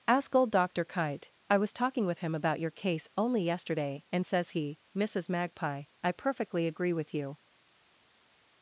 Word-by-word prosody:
Ask 260 +5 +4
old 255 -3 +7
Doctor 180 -3 +3
Kite. 165 -5 -3 0.2
I 200 - +9
was 205 +1 +1
talking 245 -4 +1
with 175 0 -2
him 165 -2 -2
about 160 0 +1
your 165 -1 -1
case 165 -1 -2
only 220 0 +3
yesterday, 160 -5 -2
and 180 +1 +2
says 180 -2 0
he, 150 -2 -4
'Missus 200 -3 -1
Magpie, 175 -5 -2 0.2
I 180 0 +3
perfectly 210 -9 -1
agree 175 +2 0
with 155 -1 -4
you. 145 -1 -4
175 Hz, 165 wpm, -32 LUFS, 160-200 Hz, 0.2 s, I